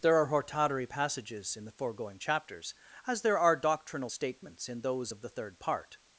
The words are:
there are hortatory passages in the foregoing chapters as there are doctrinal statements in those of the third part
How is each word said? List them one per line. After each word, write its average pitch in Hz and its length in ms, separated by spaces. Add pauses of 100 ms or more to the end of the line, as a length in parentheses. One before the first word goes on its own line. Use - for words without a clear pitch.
there 165 140
are 156 100
hortatory 143 600
passages 117 720
in 107 80
the 110 80
foregoing 107 460
chapters 151 540 (320)
as 240 140
there 208 180
are 170 160
doctrinal 151 540
statements 131 640
in 120 120
those 127 300
of 104 120
the 117 80
third 104 280
part - 420 (200)